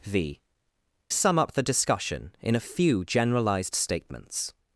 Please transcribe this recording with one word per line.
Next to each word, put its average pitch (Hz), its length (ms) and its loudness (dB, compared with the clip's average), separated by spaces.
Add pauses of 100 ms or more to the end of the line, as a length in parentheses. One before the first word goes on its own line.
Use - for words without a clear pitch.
V 87 380 -2 (680)
Sum 180 280 2
up 156 160 0
the 139 100 2
discussion - 760 -2
in 113 140 0
a 117 60 2
few 131 440 2
generalized 117 720 2
statements. - 760 -6 (220)